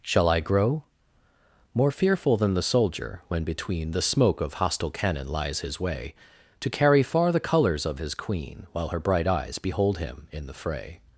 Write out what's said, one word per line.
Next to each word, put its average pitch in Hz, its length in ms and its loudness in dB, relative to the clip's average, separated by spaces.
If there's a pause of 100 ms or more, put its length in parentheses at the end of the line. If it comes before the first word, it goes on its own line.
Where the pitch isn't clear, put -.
Shall 87 240 4
I 82 120 4
grow 101 440 0 (920)
More 139 160 2
fearful 185 440 2
than 101 200 2
the 90 80 0
soldier, 85 640 0
when 82 160 -2
between 80 480 -4
The - 100 0
smoke 120 400 2
of 73 140 -6
hostile - 340 -2
cannon 76 380 -2
lies 73 320 -4
his 80 200 -8
way; 78 360 -4 (460)
To - 80 -4
carry 143 340 6
far 170 300 2
the 165 80 2
colours 101 440 2
of 76 140 -2
his 78 160 -6
queen, - 560 -6
While 85 180 -4
her 85 120 -2
bright 87 260 2
eyes 82 320 -2
behold 98 400 0
him 69 320 -8
in 76 160 -8
the 67 60 -12
fray? 71 480 -8 (160)